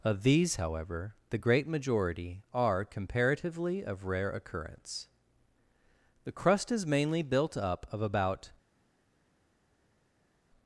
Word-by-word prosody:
Of 105 -3 0
these, 165 +6 +6
however, 80 +5 -5 0.2
the 115 - -1
great 120 +7 +4
majority 95 - -1
are 110 -6 +2
comparatively 150 - 0
of 100 -1 -7
rare 95 +1 -1
occurrence. - - -8 1.2
The - - -8
crust 195 +6 +3
is 220 -7 0
mainly 150 +3 +2
built 140 +1 +1
up 90 -3 -2
of 110 0 -5
about 100 -3 -1
115 Hz, 105 wpm, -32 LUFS, 95-150 Hz, 1.2 s, these